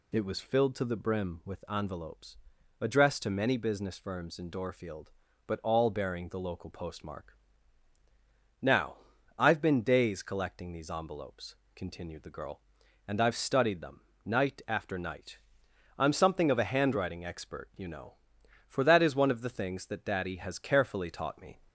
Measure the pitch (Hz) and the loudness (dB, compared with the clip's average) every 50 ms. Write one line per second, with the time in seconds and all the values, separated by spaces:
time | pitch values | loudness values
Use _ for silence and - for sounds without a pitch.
0 | _ _ - 117 101 95 95 - - - - 135 139 135 131 - 131 117 117 98 | _ _ -2 0 0 0 -4 -6 -6 0 2 2 2 2 0 -2 -2 -2 -2 -2
1 | - 113 110 107 101 90 82 80 _ 98 95 - - - 104 104 104 92 92 85 | 0 0 0 0 0 -4 -6 -8 _ -10 -10 -10 -8 -4 -2 -2 -2 -2 -4 -6
2 | 82 78 - _ - - - - - - - _ _ _ _ _ 117 110 101 139 | -8 -10 -12 _ -18 -20 -20 -20 -20 -20 -20 _ _ _ _ _ -6 2 6 6
3 | 143 143 - - - 110 98 95 104 120 131 117 107 113 104 92 101 95 - - | 6 6 4 0 -2 -2 0 0 2 2 0 0 0 -2 -2 -2 -4 -6 -8 -8
4 | _ 101 92 90 85 85 - - 90 85 82 95 92 90 90 - 87 85 78 78 | _ -8 -6 -6 -8 -10 -10 -10 -10 -8 -6 -6 -6 -6 -8 -10 -12 -12 -10 -12
5 | 78 - - _ _ _ _ _ _ - 110 - - 110 113 117 117 117 98 107 | -14 -16 -20 _ _ _ _ _ _ -6 -6 -2 0 4 4 4 4 4 2 0
6 | 98 92 90 85 87 82 - 95 92 90 85 - - 85 - - 90 82 - - | -2 0 -2 -4 -6 -6 -6 -6 -6 -6 -6 -8 -12 -16 -10 -8 -8 -8 -8 -10
7 | - 80 71 - - - _ _ _ _ _ _ _ _ _ _ _ _ _ _ | -12 -12 -12 -12 -16 -20 _ _ _ _ _ _ _ _ _ _ _ _ _ _
8 | _ _ _ _ _ _ _ _ _ _ _ _ 117 131 127 101 76 65 - - | _ _ _ _ _ _ _ _ _ _ _ _ 2 4 4 4 2 -2 -10 -18
9 | - - _ _ _ _ _ - 120 143 165 151 156 160 143 123 104 127 127 127 | -20 -20 _ _ _ _ _ 4 6 6 6 6 4 4 4 4 4 4 4 6
10 | 123 110 98 87 - - 101 98 92 85 _ - 92 87 85 82 80 80 85 82 | 6 2 0 -4 -6 -6 -4 -4 -4 -4 _ -10 -10 -10 -10 -10 -8 -6 -6 -6
11 | 80 76 76 71 69 64 _ - - - - _ _ _ _ - 98 90 - - | -6 -8 -10 -12 -12 -14 _ -18 -18 -18 -18 _ _ _ _ -10 -10 -10 -8 -8
12 | 90 82 80 76 - 85 71 - 76 69 73 _ _ _ _ _ _ _ _ _ | -10 -10 -10 -12 -14 -14 -12 -10 -10 -10 -10 _ _ _ _ _ _ _ _ _
13 | _ - 104 101 117 120 113 - - - 135 131 123 110 98 85 76 69 71 - | _ -6 0 2 2 2 2 0 -2 2 4 4 4 4 0 -4 -10 -14 -16 -20
14 | _ _ _ _ _ - 107 123 139 143 - - - - 110 104 - - 98 90 | _ _ _ _ _ 0 2 2 2 0 -2 -8 -6 -4 -4 -4 -4 -6 -8 -6
15 | 87 85 73 80 _ - - - _ _ _ _ _ _ _ _ _ _ _ - | -6 -6 -8 -10 _ -20 -20 -20 _ _ _ _ _ _ _ _ _ _ _ 2
16 | 135 143 143 - 190 190 185 - 170 147 127 117 107 98 123 135 139 135 120 123 | 2 2 4 6 4 4 4 4 4 4 4 4 2 0 2 2 2 2 2 0
17 | 90 85 85 87 87 87 90 - - _ 76 69 - _ _ - 95 85 78 71 | -2 -4 -6 -8 -8 -10 -10 -10 -12 _ -12 -12 -12 _ _ -10 -10 -10 -10 -12
18 | 62 - - _ _ _ _ _ _ _ - - _ _ - - 131 151 165 170 | -14 -18 -20 _ _ _ _ _ _ _ -20 -20 _ _ -2 2 6 8 8 8
19 | 170 156 131 139 139 135 127 113 120 123 - - 117 92 92 92 - _ 110 92 | 8 6 4 4 4 4 4 0 -2 -6 -4 -4 -4 -4 -4 -6 -6 _ -8 -6
20 | _ - 101 95 90 92 92 85 - 92 90 - - - 139 139 127 - - 101 | _ -2 -2 -2 -2 -4 -6 -6 -8 -8 -8 -8 -2 2 4 4 4 2 -2 -4
21 | 90 85 - - 90 73 - - 95 76 - - - _ | -4 -6 -6 -6 -6 -6 -6 -10 -16 -18 -18 -20 -20 _